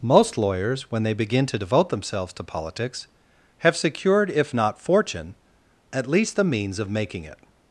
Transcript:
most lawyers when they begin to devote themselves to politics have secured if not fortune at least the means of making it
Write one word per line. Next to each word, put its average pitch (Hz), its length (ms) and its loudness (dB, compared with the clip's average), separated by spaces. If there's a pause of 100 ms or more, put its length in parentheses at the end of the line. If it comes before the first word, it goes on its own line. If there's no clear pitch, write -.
most 170 340 6
lawyers 104 540 0
when 113 140 -2
they 110 100 2
begin 117 320 2
to 120 140 -4
devote 127 300 2
themselves 98 440 -6
to - 100 -12
politics 82 640 -8 (520)
have 165 160 4
secured 190 560 0
if 147 220 0
not 107 260 0
fortune 104 560 -2 (560)
at 131 160 -4
least 196 300 0
the 202 100 2
means 104 340 -2
of 101 120 -4
making 104 320 -4
it 73 160 -18 (320)